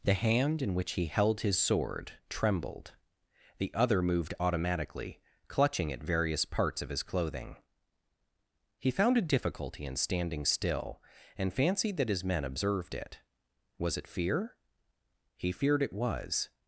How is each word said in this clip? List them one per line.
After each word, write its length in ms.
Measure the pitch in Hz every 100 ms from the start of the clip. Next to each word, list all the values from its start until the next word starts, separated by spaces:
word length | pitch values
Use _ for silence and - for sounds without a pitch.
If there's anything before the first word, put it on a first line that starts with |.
The 100 | -
hand 460 | 95 113 117 143 156
in 120 | 120
which 200 | 90 90
he 120 | -
held 360 | 80 - 104 107
his 180 | 107 92
sword 540 | - 98 62 50 - - _
trembled; 680 | - 110 95 - - - - _ _ _ _ - _
the 120 | 98
other 280 | - 120 98
moved 320 | 90 87 80 -
automatically, 840 | 90 85 87 85 76 - 60 - _ _ _
clutching 420 | - 143 - 78
at 120 | 64
various 420 | 78 82 82 76
parts 360 | - - 85 -
of 80 | 67
his 140 | 69
clothing. 540 | - 92 82 71 57 - _ _ _ _ _ _ _ _ _ _ _ _
He 120 | 135
found 260 | - 220 240
a 40 |
difficulty 640 | 170 127 87 - 71 -
in 120 | 71 65
standing 480 | - 90 87 76
still 580 | 73 - 90 71 - - - - - -
and 160 | 95
fancied 440 | - 147 196 214 175
that 120 | 110
his 140 | 95
men 220 | 90 85
observed 500 | 69 67 101 98 -
it. 240 | 62 - - _ _ _ _ _ _
Was 200 | 85 85
it 100 | -
fear? 500 | - 85 143 226 _ _ _ _ _ _ _ _
He 160 | _ 90
feared 320 | - 139 147
it 100 | 139
was. 560 | 98 120 69 - - - _